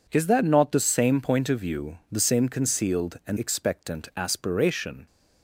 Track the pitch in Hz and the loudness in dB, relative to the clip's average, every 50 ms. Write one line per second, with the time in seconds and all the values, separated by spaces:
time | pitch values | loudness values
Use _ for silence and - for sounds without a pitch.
0 | _ _ - 151 160 170 226 262 247 160 151 147 147 - - 143 - - - - | _ _ -2 0 2 4 2 2 4 4 4 4 4 4 2 0 0 2 2 2
1 | 120 123 135 139 127 - 127 131 131 135 135 117 98 87 80 73 71 76 82 - | 4 4 2 2 2 2 0 0 2 0 -2 -2 -2 -4 -4 -4 -6 -8 -10 -14
2 | _ _ 107 107 - - 127 120 127 127 - 131 135 123 - - 110 95 90 87 | _ _ -4 -2 0 2 2 2 2 0 0 -2 -2 -2 0 0 0 0 0 0
3 | 87 87 - - _ - 101 104 117 - - - - 101 90 _ _ - 85 78 | -2 -4 -8 -12 _ -6 -6 -4 -4 -6 -6 -2 -2 -2 -2 _ _ -8 -8 -8
4 | - - _ 92 92 87 - - - 98 87 98 143 175 - - - - 65 65 | -8 -10 _ -6 -4 -4 -6 -4 -4 -2 0 2 0 0 0 -2 -8 -8 -12 -14
5 | 80 _ _ _ _ _ _ _ | -18 _ _ _ _ _ _ _